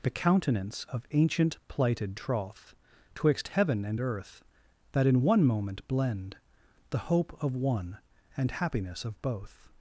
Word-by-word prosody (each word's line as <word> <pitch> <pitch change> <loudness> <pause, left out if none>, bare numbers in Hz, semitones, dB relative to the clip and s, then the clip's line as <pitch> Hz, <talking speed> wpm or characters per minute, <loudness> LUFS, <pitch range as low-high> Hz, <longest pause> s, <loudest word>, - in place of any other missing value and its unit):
The 130 - +2
countenance 130 - +1
of 125 0 -6
ancient 160 +1 +3
plighted 115 -7 0
troth 110 -3 -5 0.4
'Twixt 150 -3 +2
heaven 115 - +2
and 110 +3 -3
earth, 120 -7 -5 0.5
that 135 -1 +3
in 130 -1 +6
one 205 +6 +6
moment 105 -7 0
blend 120 -8 -2 0.5
The - - -4
hope 170 -1 +2
of 140 -3 -1
one 115 -8 -2 0.4
and 130 -2 0
happiness 120 - -3
of 110 -4 -8
both. 110 -7 -6
125 Hz, 140 wpm, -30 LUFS, 105-145 Hz, 0.5 s, in